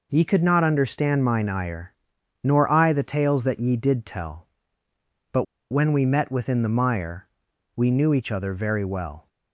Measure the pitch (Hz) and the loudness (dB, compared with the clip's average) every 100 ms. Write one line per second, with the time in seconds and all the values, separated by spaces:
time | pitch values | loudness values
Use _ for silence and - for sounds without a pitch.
0 | _ 147 170 185 175 175 160 147 131 - | _ 0 2 2 2 2 2 2 0 0
1 | 147 143 127 113 104 95 90 82 87 _ | 0 2 2 0 -2 -2 -4 -8 -12 _
2 | _ _ _ _ 131 143 143 156 165 143 | _ _ _ _ 0 2 4 4 4 2
3 | 127 147 143 143 123 113 120 120 135 131 | -2 0 0 2 0 -2 -2 0 0 -2
4 | - 98 80 80 _ _ _ _ _ _ | -4 -10 -10 -12 _ _ _ _ _ _
5 | _ _ _ 135 - _ _ 135 151 143 | _ _ _ -4 -4 _ _ 0 2 2
6 | 131 139 - 131 120 123 113 117 127 110 | 2 0 0 -4 -2 0 0 0 0 -2
7 | 85 87 _ _ _ _ _ - 123 127 | -4 -10 _ _ _ _ _ -2 0 2
8 | 156 139 - 104 98 92 107 107 95 95 | 2 0 0 -4 -4 -4 -2 -2 -2 -4
9 | 82 76 _ _ _ | -6 -12 _ _ _